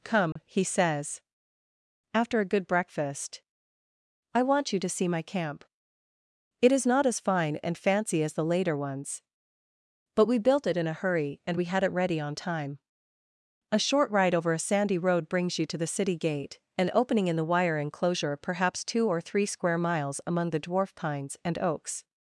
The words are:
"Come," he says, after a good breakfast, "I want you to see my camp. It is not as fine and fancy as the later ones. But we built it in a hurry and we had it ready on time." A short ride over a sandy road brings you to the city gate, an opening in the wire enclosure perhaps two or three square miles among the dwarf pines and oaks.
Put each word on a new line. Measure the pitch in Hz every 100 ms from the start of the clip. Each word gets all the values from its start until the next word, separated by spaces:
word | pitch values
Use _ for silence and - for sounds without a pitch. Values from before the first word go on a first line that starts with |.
"Come," | - 220 170 156
he | _ -
says, | 185 - 175 147 147 - _ _ _ _ _ _ _ _ _
after | 220 233 226
a |
good | 190 202 180
breakfast, | 175 180 - 143 143 - - _ _ _ _ _ _ _ _ _
"I | 233
want | 254 285 285
you | 196
to | 180
see | - 180
my | 165
camp. | - 190 156 - - _ _ _ _ _ _ _ _ _
It | 247
is | 269
not | 240 262
as | 269 -
fine | - 185 156 151
and | - 165
fancy | 202 196 214 165
as | 151
the | -
later | 156 175 185
ones. | 147 139 135 143 - _ _ _ _ _ _ _ _ _
But | -
we | 214 240
built | 220 285 190
it |
in | 170 160
a |
hurry | 160 190 175 143 143
and | -
we | 175
had | 175 190
it | 190
ready | 170 185 160
on | 147
time." | 147 - 165 143 143 _ _ _ _ _ _ _ _ _
A | 214
short | - 277 294
ride | 202 185
over | 170 165
a | 160
sandy | - 202 208 180
road | 185 175 160
brings | 180 180 -
you | 160
to | 160
the |
city | 165 - 190 165
gate, | 160 147 - - _ -
an | 180
opening | 208 247 226 185
in |
the | 165
wire | 160 175 180 156
enclosure | 147 - 180 180 151
perhaps | 143 - 175 180 -
two | - 226 226
or | 170
three | - 202
square | 202 - 175 170
miles | 170 170 139 139
among | - 170 170
the | 160
dwarf | 175 185 190
pines | - 160 143 139 -
and | 175 165
oaks. | 185 147 - - _ _